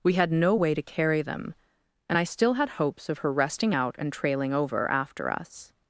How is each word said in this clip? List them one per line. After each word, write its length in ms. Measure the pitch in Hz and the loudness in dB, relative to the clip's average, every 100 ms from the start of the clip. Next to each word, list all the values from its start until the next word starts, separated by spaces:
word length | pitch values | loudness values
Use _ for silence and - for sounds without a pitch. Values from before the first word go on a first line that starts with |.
We 100 | 180 | 2
had 180 | 180 170 | 2 2
no 240 | 160 175 | 4 4
way 200 | 220 165 | 4 2
to 80 | 151 | 0
carry 400 | - - 156 156 | -4 0 2 2
them, 320 | 151 139 - - _ _ _ _ - | -2 -6 -8 -14 _ _ _ _ -2
and 100 | 170 | 0
I 80 | |
still 300 | 175 - 233 | 0 2 2
had 160 | 254 285 | 2 -2
hopes 380 | - 147 - - | 0 -2 -2 -8
of 100 | 151 | -4
her 140 | 151 | -2
resting 420 | 139 143 - 220 | 0 0 0 0
out 220 | 147 127 - | 2 0 -2
and 140 | 147 | -6
trailing 400 | - 147 135 135 | -2 -2 0 0
over 380 | 143 143 110 - | 0 0 -2 0
after 400 | 135 139 - 64 | -2 -2 -6 -4
us. 420 | - 175 - - _ | -4 -8 -16 -20 _